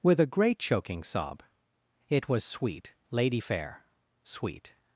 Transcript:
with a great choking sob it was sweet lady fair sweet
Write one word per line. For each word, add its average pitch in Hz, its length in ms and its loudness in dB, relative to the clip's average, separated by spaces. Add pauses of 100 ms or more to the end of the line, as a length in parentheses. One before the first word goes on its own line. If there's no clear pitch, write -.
with 175 160 6
a 160 60 6
great 208 320 2
choking 85 460 -2
sob 76 400 -4 (640)
it 143 180 0
was 120 160 0
sweet - 500 -6 (180)
lady 120 280 2
fair 85 440 -6 (400)
sweet - 500 -10 (220)